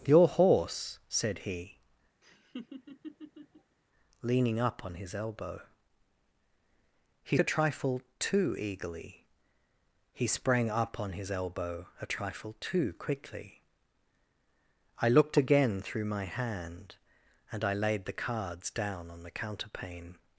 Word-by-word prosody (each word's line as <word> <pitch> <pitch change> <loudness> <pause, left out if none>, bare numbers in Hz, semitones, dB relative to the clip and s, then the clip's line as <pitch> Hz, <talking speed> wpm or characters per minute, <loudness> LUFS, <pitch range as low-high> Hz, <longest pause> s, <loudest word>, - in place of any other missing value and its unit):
"Your 160 +5 +11
horse," 175 - +4
said - - 0
he, 90 0 -8 2.4
leaning 120 -2 +2
up 120 -4 -1
on 90 -2 -8
his 95 +1 -10
elbow. 110 +1 -6 1.6
He - - +1
a - - +6
trifle 140 -4 +1 0.2
too 195 -2 +2
eagerly, 95 -5 -7 0.9
he - - -1
sprang 120 -3 +3
up 115 +1 -1
on 100 -2 -4
his 95 +3 -7
elbow 90 -2 -4
a - - -7
trifle 110 0 -5
too 180 -2 0
quickly. 140 -2 -7 1.4
I 115 - +3
looked 150 +4 +6
again 130 -8 +5
through 110 +2 -4
my 105 -2 -2
hand, 95 -4 -6 0.5
and - - -4
I 100 - +2
laid 105 -1 0
the - - -5
cards 95 -7 -4
down 95 -6 -4
on 85 0 -15
the 85 - -12
counterpane. 90 -5 -8
105 Hz, 115 wpm, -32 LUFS, 90-125 Hz, 2.4 s, Your